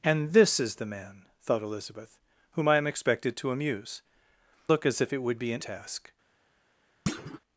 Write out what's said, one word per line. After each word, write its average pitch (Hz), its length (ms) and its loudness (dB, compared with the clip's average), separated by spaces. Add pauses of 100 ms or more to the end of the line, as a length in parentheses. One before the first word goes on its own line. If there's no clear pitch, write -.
"And 156 300 2
this 208 260 8
is 117 180 -2
the 117 100 -6
man," 98 380 -14 (180)
thought 113 180 0
Elizabeth, 107 560 -10 (360)
"whom 156 140 0
I 151 100 6
am 147 100 0
expected 123 500 0
to 135 140 -4
amuse. 127 500 -6 (640)
Look 156 180 4
as 131 160 2
if 127 120 2
it 139 100 -4
would 123 160 -2
be 117 140 -4
an 117 100 -6
task. - 540 -12 (1500)